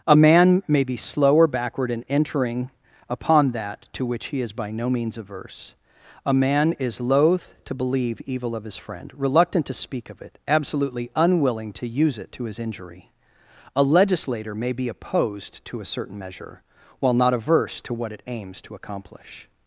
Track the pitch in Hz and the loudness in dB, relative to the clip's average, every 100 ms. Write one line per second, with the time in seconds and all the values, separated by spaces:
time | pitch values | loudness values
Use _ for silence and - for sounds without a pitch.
0 | - 151 156 170 180 180 - 147 127 123 | 6 8 8 8 6 4 2 0 0 -4
1 | - - 139 151 160 127 120 - 123 117 | -6 2 4 6 4 2 -4 -4 -4 -4
2 | - 139 151 147 123 120 127 _ _ _ | -2 0 0 0 -2 -2 -6 _ _ _
3 | _ 123 - 160 139 117 104 107 - - | _ -6 4 4 4 0 -6 -8 -14 -6
4 | 123 120 - 139 117 110 104 110 123 123 | -4 -4 -4 -4 -4 -6 -6 -4 -2 0
5 | 117 113 101 98 - - - _ _ _ | -2 -6 -12 -14 -14 -16 -18 _ _ _
6 | - - 139 135 135 143 156 - 127 110 | -20 -8 0 2 4 2 2 0 -4 -4
7 | 123 139 156 180 - _ - 131 131 131 | 2 4 4 2 -4 _ -10 -6 -2 -2
8 | 120 110 - 127 120 113 107 - - 90 | -2 -4 -6 -6 -4 -6 -10 -12 -12 -12
9 | 92 - 135 147 180 170 - 127 - 131 | -12 -4 2 4 4 2 -2 -6 -6 -8
10 | - - 101 _ - 156 151 147 139 123 | -10 -16 -16 _ 0 0 0 -2 -2 -2
11 | 120 - 170 180 135 113 110 - 120 120 | -4 2 4 4 2 0 -8 -8 -6 0
12 | 156 113 92 - 117 107 113 104 90 87 | 0 0 -12 -8 -8 -6 -6 -8 -12 -16
13 | _ _ _ _ _ - - - 139 165 | _ _ _ _ _ -20 -6 0 4 4
14 | 196 185 - 117 107 104 123 120 127 107 | 4 2 -2 -6 -6 -4 -4 -2 -6 -6
15 | - 185 120 101 - - - 117 98 - | -4 -2 0 -4 -12 -16 -12 -10 -6 -8
16 | 110 104 95 - 87 90 _ _ _ _ | -8 -10 -12 -12 -14 -16 _ _ _ _
17 | 131 123 123 123 113 160 110 - - 117 | 2 4 4 2 2 2 2 -8 -6 -6
18 | 113 104 - 117 95 92 - 104 - 101 | -6 -8 -10 -10 -10 -14 -14 -14 -10 -10
19 | - - - - - _ | -10 -20 -20 -20 -20 _